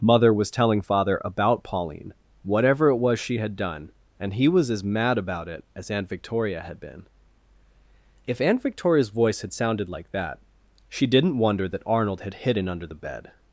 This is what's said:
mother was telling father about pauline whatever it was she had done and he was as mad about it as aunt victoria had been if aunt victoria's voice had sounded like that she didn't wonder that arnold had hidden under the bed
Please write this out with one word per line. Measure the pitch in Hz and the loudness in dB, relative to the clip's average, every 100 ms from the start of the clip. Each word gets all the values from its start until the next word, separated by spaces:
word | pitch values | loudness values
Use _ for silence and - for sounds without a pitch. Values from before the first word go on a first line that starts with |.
mother | 107 117 117 | 6 6 6
was | 107 101 | 4 0
telling | - 117 104 | 0 2 2
father | - 98 98 95 | 2 0 2 -2
about | - 92 104 117 | -4 -2 0 0
pauline | - 95 85 - - - _ _ | -4 -6 -6 -10 -16 -20 _ _
whatever | 92 104 127 139 151 | -2 2 2 4 2
it | |
was | 120 123 117 | 4 2 0
she | - 117 | -2 -4
had | 107 | -4
done | 98 95 78 78 _ _ _ | -4 -6 -6 -14 _ _ _
and | 101 | -6
he | 101 139 | 2 4
was | 180 131 | 4 2
as | 107 | -2
mad | 101 107 120 117 | 0 0 0 0
about | 92 87 82 | -2 -8 -8
it | 82 _ | -12 _
as | - - | -16 -6
aunt | 104 95 | -6 -6
victoria | 95 - 117 107 85 | -10 -6 -4 -2 -6
had | - 80 | -10 -14
been | 76 67 - _ _ _ _ _ _ _ _ _ _ _ - | -16 -18 -20 _ _ _ _ _ _ _ _ _ _ _ -8
if | 123 | 0
aunt | 139 247 | 2 2
victoria's | 269 - 175 160 113 | -2 -2 2 4 2
voice | 107 113 107 | 2 2 2
had | 98 | -8
sounded | - 117 110 90 | -4 -2 -2 -4
like | 82 87 | -8 -8
that | 98 82 64 _ _ _ _ _ | -6 -6 -10 _ _ _ _ _
she | - 127 | -2 4
didn't | 127 175 127 | 4 4 2
wonder | 110 101 95 | 2 2 -2
that | 95 | -4
arnold | - 113 104 95 | 0 0 0 -4
had | 101 | -8
hidden | - 131 107 92 | -4 -2 0 -2
under | 87 85 | -6 -10
the | |
bed | 78 73 60 - _ _ | -12 -12 -12 -16 _ _